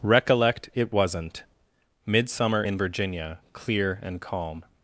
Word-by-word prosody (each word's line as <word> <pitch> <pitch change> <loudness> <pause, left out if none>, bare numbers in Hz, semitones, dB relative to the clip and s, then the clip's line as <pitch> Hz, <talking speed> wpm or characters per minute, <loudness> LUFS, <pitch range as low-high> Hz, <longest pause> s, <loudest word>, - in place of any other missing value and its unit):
Recollect 120 +1 +5
it 120 -2 -1
wasn't 85 -5 -1 0.6
midsummer 110 -1 +2
in 100 -2 -1
Virginia, 90 -4 -3
clear 100 -5 -1
and 90 -1 -8
calm. 80 -2 -7
100 Hz, 110 wpm, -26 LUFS, 90-115 Hz, 0.6 s, Recollect